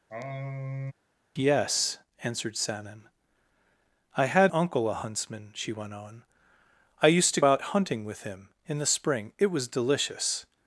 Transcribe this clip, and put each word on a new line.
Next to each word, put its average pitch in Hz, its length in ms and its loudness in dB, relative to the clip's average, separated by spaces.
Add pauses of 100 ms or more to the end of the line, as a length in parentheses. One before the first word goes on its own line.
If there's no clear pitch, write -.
(1400)
"Yes," 135 640 2 (240)
answered 117 340 -4
Sanin. 104 540 -8 (1040)
"I 139 80 4
had 185 280 4
uncle 160 360 2
a 101 40 -2
huntsman," 107 600 -8
she - 200 -8
went 104 200 -8
on. 104 300 -16 (800)
"I 156 60 10
used 170 260 4
to - 80 2
out 139 320 4
hunting 135 300 0
with 104 180 -10
him, 98 280 -12 (160)
in 147 120 -4
the 147 60 -4
spring. 120 520 0
It 202 100 4
was 151 200 -2
delicious! - 800 -2 (220)